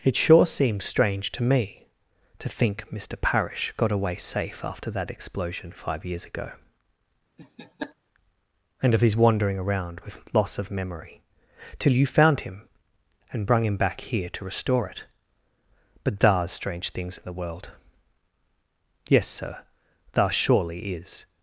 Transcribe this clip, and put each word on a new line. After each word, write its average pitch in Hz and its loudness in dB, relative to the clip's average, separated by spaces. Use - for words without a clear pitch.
"It 131 4
sure 170 8
seems 110 2
strange 101 0
to - -4
me, 123 0
to - -8
think - -4
Mister 107 -6
Parrish - -2
got 110 0
away 95 -2
safe - -4
after 107 -8
that 101 -6
explosion 87 -6
five 80 -8
years 87 -6
ago, - -10
and 123 4
of 104 2
his 110 4
wandering 107 2
around 90 -4
with - -16
loss 107 2
of 101 -6
memory, 92 -8
till 135 4
you 135 4
found 156 4
him, 98 -12
and 107 -2
brung 113 2
him 101 0
back 95 0
here 92 -4
to - -10
restore 113 -2
it, - -16
but 104 -4
thar's 92 4
strange - -6
things 90 -6
in - -16
the 90 -10
world 85 -8
yes, 127 4
sir, - -2
thar 101 2
surely 92 2
is!" - -8